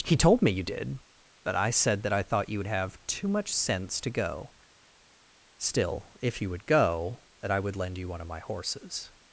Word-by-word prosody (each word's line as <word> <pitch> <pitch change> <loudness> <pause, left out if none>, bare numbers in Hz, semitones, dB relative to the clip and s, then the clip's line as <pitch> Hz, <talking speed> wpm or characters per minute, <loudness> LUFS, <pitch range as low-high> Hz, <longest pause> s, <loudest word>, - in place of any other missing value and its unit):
"He 165 - +5
told 220 - +8
me 185 - +6
you 95 0 -2
did; 70 -5 -5 0.5
but - - -1
I 100 +5 +3
said 105 -3 +4
that 105 - 0
I 100 0 +2
thought 100 +1 0
you 105 -1 -3
would 100 0 -4
have 95 -3 -2
too 200 - -1
much 205 0 0
sense 95 0 +1
to - - -2
go. - - -4 1.1
Still, - - 0 0.2
if 120 -3 -2
you 100 - -2
would 90 +4 -8
go, 100 - +3 0.2
that 100 - -3
I 100 - +3
would 100 0 -4
lend 90 -1 -5
you 90 -1 -7
one 85 -2 -8
of 85 - -11
my 80 -1 -9
horses." - - -6
100 Hz, 210 wpm, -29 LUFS, 90-115 Hz, 1.1 s, told